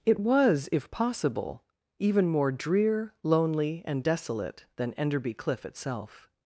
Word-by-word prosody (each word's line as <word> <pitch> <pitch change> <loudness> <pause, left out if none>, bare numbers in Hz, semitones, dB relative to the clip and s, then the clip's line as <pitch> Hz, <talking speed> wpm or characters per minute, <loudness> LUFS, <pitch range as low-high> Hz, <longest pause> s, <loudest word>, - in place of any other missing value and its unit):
It 225 -2 +5
was, 230 - +4
if 155 -5 -1
possible, 235 +1 -2 0.3
even 205 -2 +4
more 145 -4 +2
drear, 215 +10 +1
lonely 160 0 +2
and 140 -4 -3
desolate 160 -9 -3
than 120 -1 -4
Enderby 145 -5 -2
Cliff - - -4
itself. - - -9
160 Hz, 130 wpm, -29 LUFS, 145-210 Hz, 0.3 s, It